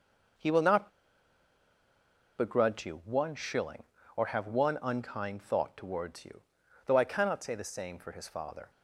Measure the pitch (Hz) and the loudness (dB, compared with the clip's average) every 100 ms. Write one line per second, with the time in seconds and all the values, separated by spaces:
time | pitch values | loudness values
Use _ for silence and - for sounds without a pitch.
0 | _ _ _ _ 156 160 165 208 - _ | _ _ _ _ 2 4 6 4 2 _
1 | _ _ _ _ _ _ _ _ _ _ | _ _ _ _ _ _ _ _ _ _
2 | _ _ _ - 113 123 110 104 92 80 | _ _ _ -4 0 4 4 2 -10 -10
3 | 90 127 156 143 - 127 80 - - _ | -2 -2 -2 -6 -4 -4 -4 -8 -20 _
4 | - - 113 113 104 117 147 151 127 123 | -10 -4 0 0 0 2 2 2 -2 -2
5 | 117 107 101 101 - 104 78 - 95 90 | -4 -6 -4 -6 -2 0 0 -6 -6 -4
6 | 85 - - - _ _ _ - - 131 | -6 -10 -16 -18 _ _ _ -12 4 4
7 | 123 - 202 165 - 110 101 - 90 87 | 4 2 2 0 -4 -6 -6 -6 -8 -8
8 | - - - - 80 - - _ | -12 -12 -10 -8 -8 -10 -16 _